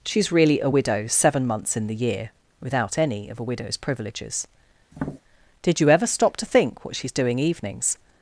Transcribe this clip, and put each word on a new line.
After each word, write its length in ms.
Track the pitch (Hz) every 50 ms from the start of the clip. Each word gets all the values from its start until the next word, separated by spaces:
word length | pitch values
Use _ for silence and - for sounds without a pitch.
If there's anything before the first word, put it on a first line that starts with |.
| _
She's 280 | - - 214 202 -
really 280 | 170 170 160 151 147 -
a 80 | -
widow 400 | 139 131 139 123 127 107 104 107 117
seven 380 | - - - 156 139 139 131
months 300 | 120 110 107 - - -
in 100 | 117 107
the 80 | 107 110
year, 360 | 110 123 120 95 104 110 110 _ _ _ _ _ _
without 380 | - 123 135 127 113 - - -
any 300 | 160 147 110 104 101 -
of 120 | 110 120
a 40 |
widow's 340 | 117 120 123 113 113 101 -
privileges. 680 | - - - 131 117 110 101 - - 110 107 - - - _ _ _ _ _ _ _ _ _ - - - - - - _ _ _ _ _ _ _ _
Did 180 | - 175 165 -
you 100 | 156 147
ever 160 | 151 165 233
stop 300 | 226 - - 233 202 -
to 100 | - -
think 400 | - - 254 180 120 - - -
what 100 | - -
she's 160 | - - 131
doing 280 | - - 131 123 120 127
evenings? 580 | 143 165 165 - - 101 - 117 - - - - _ _ _ _